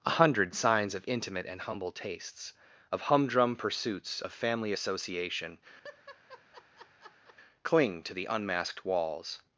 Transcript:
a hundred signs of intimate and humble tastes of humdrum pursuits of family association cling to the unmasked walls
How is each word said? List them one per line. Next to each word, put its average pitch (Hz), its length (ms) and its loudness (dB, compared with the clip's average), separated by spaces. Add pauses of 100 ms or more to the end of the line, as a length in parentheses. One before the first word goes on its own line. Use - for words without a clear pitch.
a - 180 4
hundred 110 340 6
signs 104 400 2
of 90 120 -6
intimate 104 380 -4
and 92 160 -8
humble 95 300 -4
tastes - 600 -10 (380)
of 95 100 -2
humdrum 123 540 4
pursuits - 680 -4
of - 140 -8
family 113 400 -2
association 87 880 -4 (2000)
cling 110 420 4
to 107 100 -8
the 92 120 -4
unmasked 98 580 -2
walls 85 540 -2 (200)